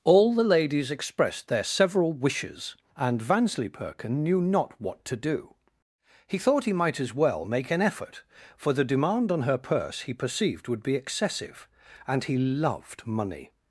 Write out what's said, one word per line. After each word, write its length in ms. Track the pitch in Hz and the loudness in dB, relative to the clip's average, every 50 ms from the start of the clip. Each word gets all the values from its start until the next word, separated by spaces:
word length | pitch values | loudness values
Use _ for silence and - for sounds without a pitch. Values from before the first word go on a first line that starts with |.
| _ | _
All 300 | 160 180 196 208 233 233 | 8 8 8 8 6 4
the 100 | 226 226 | 2 4
ladies 460 | 220 180 160 160 147 147 147 139 123 | 4 4 4 4 2 0 -2 -2 -2
expressed 580 | 147 - - - - - 151 95 - - - | -6 -6 -8 -8 0 0 0 0 0 -8 -4
their 160 | - 123 110 98 | -2 -2 -2 0
several 480 | - - - 196 180 190 196 170 160 | -2 2 2 2 4 4 2 2 2
wishes, 640 | 160 127 127 139 - - - - - - - - - _ _ _ _ | 0 0 0 0 0 0 -8 -8 -12 -12 -14 -14 -16 _ _ _ _
and 240 | - 143 123 120 117 | -2 0 0 0 -2
Vanslyperken 1000 | 110 120 185 226 240 208 - - 117 98 - - 101 80 - - - 113 123 147 151 | 2 2 2 2 2 0 0 -2 -6 -6 -6 -8 -10 -10 -10 -10 -6 -4 -2 -2 0
knew 180 | 165 185 185 | 0 2 2
not 400 | 175 180 190 185 143 - - _ | 2 2 2 0 0 -2 -8 _
what 240 | 101 92 - _ _ | -8 -8 -8 _ _
to 100 | - 131 | -8 -8
do; 400 | 110 117 156 151 - - - _ _ _ _ _ _ _ _ _ _ _ _ _ _ _ | -4 -4 -4 -4 -4 -6 -12 _ _ _ _ _ _ _ _ _ _ _ _ _ _ _
he 140 | _ - 180 | _ -6 0
thought 240 | - 254 285 285 - | 2 2 2 2 0
he 100 | 226 190 | 0 0
might 260 | 175 170 165 135 - | 0 0 0 0 -2
as 140 | 135 113 107 | -6 -4 0
well 320 | 135 160 139 95 78 82 | 2 2 2 2 0 -4
make 240 | 98 117 127 131 - | -2 -2 -2 0 0
an 140 | 165 175 202 | 0 2 2
effort, 400 | 202 - - - - - - - _ _ - - - - | 0 0 -2 -12 -14 -14 -20 -20 _ _ -20 -20 -20 -20
for 160 | _ - 147 135 | _ -2 0 2
the 100 | 139 139 | 2 2
demand 480 | 117 139 135 147 170 208 247 240 214 | 2 2 2 2 2 2 0 0 0
on 120 | 180 160 123 | 0 0 2
her 160 | 131 135 135 | 0 0 -2
purse 420 | - - 160 123 78 71 - - | 0 -2 -2 -2 -2 -4 -8 -10
he 120 | - - 120 | -10 -10 -6
perceived 520 | - - 123 - - 220 175 98 - - | -6 -6 -4 -2 0 0 -2 -2 -4 -6
would 140 | - 120 110 | -6 -6 -4
be 140 | - 139 135 | -2 -2 -2
excessive, 720 | 135 131 - - - 220 190 - - - - - - - _ _ _ _ - - - - | -2 -4 -6 -4 -4 -4 -4 -4 -8 -10 -12 -14 -20 -20 _ _ _ _ -20 -20 -14 -6
and 160 | - 131 135 - | -2 -2 -2 -2
he 120 | - 135 | -2 0
loved 720 | 127 131 131 131 143 160 147 101 - - - - - - | 0 0 0 0 0 0 -2 -2 -4 -10 -18 -20 -14 -8
money. 460 | 113 110 110 104 98 85 71 65 - _ _ _ _ | -4 -4 -4 -4 -4 -6 -12 -14 -20 _ _ _ _